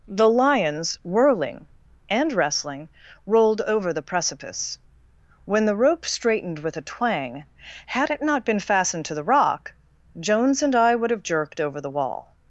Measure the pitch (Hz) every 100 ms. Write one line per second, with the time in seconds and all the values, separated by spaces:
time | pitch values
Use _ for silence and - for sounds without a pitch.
0 | - 190 220 233 269 269 160 151 165 -
1 | 175 196 285 220 131 - - - _ _
2 | _ 214 320 208 147 - 151 139 160 _
3 | - - - 226 220 220 214 214 185 160
4 | - 180 170 143 87 - - - _ _
5 | _ _ _ _ - 208 214 202 269 330
6 | - - 233 220 180 156 156 160 147 -
7 | 240 170 131 131 147 _ - - - 240
8 | 294 294 302 285 226 208 - 196 185 170
9 | 151 151 151 277 190 - - _ _ _
10 | _ 170 170 214 262 269 294 247 233 233
11 | 226 226 - 160 151 - 147 143 143 143
12 | 131 - - _ _